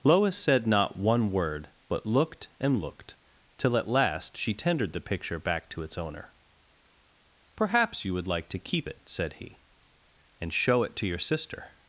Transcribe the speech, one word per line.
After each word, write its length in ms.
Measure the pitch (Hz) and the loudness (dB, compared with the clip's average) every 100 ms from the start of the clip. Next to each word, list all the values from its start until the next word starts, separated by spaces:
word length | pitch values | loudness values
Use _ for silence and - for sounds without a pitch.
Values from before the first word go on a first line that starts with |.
Lois 320 | 139 180 208 | 6 6 4
said 300 | 180 - 131 | 2 2 4
not 320 | 110 104 98 92 | 4 4 2 2
one 340 | 101 117 107 | 2 4 2
word, 380 | 92 82 76 76 _ _ | 2 0 -4 -10 _ _
but 180 | 87 | -4
looked 440 | 107 120 160 - - _ | 0 0 0 -4 -20 _
and 220 | 139 120 | 0 0
looked, 340 | 76 - - - _ _ _ - | -2 -10 -20 -20 _ _ _ -2
till 200 | 131 117 | 2 2
at 100 | - | 2
last 480 | 131 113 76 - | 2 2 0 -6
she 180 | - - | -4 -4
tendered 400 | 104 175 165 98 | -2 0 0 -2
the 80 | - | -4
picture 360 | - 92 - 82 | -4 -6 -4 -4
back 320 | 90 82 - | -2 -4 -4
to 140 | - | -10
its 140 | 80 - | -8 -6
owner. 360 | 82 78 - _ _ _ _ _ _ _ _ _ _ _ _ | -8 -8 -16 _ _ _ _ _ _ _ _ _ _ _ _
"Perhaps 480 | - 214 240 226 - | -4 0 2 2 -2
you 100 | 95 | -2
would 140 | 90 90 | -2 0
like 220 | 85 - | -2 -2
to 80 | 95 | -8
keep 320 | - 170 - | -2 -4 -4
it," 140 | - - | -12 -8
said 240 | - 82 | -4 -4
he, 260 | - - - _ _ _ _ _ _ _ _ | -6 -16 -18 _ _ _ _ _ _ _ _
"and 140 | 85 | -6
show 300 | - - 123 | -2 2 2
it 120 | 113 - | 0 -2
to 100 | 101 | -4
your 120 | 87 | -2
sister." 540 | - 156 - - - - | -2 -2 -4 -10 -14 -20